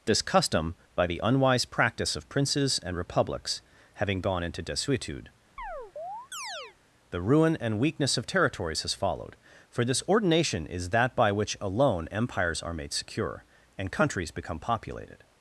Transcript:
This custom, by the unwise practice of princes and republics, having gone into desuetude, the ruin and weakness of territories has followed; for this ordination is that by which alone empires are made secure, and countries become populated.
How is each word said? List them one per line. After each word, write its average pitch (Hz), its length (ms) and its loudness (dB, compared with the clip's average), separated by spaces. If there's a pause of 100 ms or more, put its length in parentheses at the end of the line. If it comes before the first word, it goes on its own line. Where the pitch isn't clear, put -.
This - 180 4
custom, 82 500 2 (220)
by 87 120 4
the 85 160 -2
unwise 127 420 4
practice - 480 0
of - 140 -8
princes 139 500 0
and 90 180 -4
republics, 87 680 -2 (320)
having 95 260 0
gone 90 240 0
into 85 180 -6
desuetude, 78 640 -4 (1800)
the 87 100 -4
ruin 156 380 4
and 110 220 -2
weakness 143 360 0
of 123 80 -4
territories 104 580 0
has - 100 -4
followed; 64 420 -4 (340)
for - 140 -2
this 123 240 0
ordination 165 600 4
is 90 240 -6
that 120 260 4
by 107 160 6
which 104 280 0
alone 101 520 2
empires 95 500 0
are 85 100 -6
made 73 200 -6
secure, 76 500 -6 (340)
and 95 140 -4
countries 101 400 0
become 85 300 -8
populated. 58 640 -6 (160)